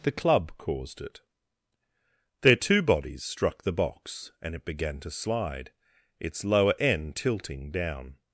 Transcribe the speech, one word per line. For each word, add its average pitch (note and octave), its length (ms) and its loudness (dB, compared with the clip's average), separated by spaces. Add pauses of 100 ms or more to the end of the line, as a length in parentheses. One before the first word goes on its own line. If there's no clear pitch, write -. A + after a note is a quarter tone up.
The D3 80 2
club B2 460 2
caused C2 440 -6
it. - 200 -14 (1200)
Their C3 140 8
two G3+ 260 2
bodies C#2+ 420 0
struck - 380 -2
the G2 100 0
box, - 600 -6 (100)
and E2 140 -8
it D#2 100 -14
began D2+ 360 -6
to D2+ 100 -12
slide, E2+ 600 -4 (480)
its - 240 -6
lower G2+ 360 6
end E2 380 0
tilting D2+ 540 -4
down. D2 500 -6 (140)